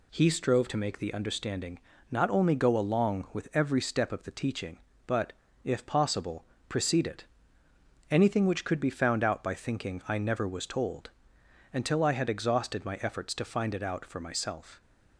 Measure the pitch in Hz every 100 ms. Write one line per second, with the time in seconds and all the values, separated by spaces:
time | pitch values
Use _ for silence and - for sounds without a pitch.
0 | _ - 160 156 - 123 123 110 104 -
1 | 101 104 104 - 110 98 90 90 _ -
2 | _ 117 175 196 180 139 123 113 101 113
3 | 113 98 90 107 - 151 147 131 - -
4 | 117 104 - - 139 - 85 85 - _
5 | - 123 101 - _ _ - 123 - 147
6 | 147 - 87 80 - _ _ 127 - 165
7 | 117 73 - _ _ _ _ _ _ _
8 | _ 156 202 208 190 170 - 156 135 -
9 | 127 113 110 101 95 92 - 113 101 92
10 | - 107 107 113 101 92 - 131 110 -
11 | - _ _ _ _ - _ 131 113 156
12 | 151 131 120 101 113 120 - 104 98 98
13 | 107 - 90 - 117 120 113 101 98 90
14 | - 90 85 - - 82 - - _ _
15 | _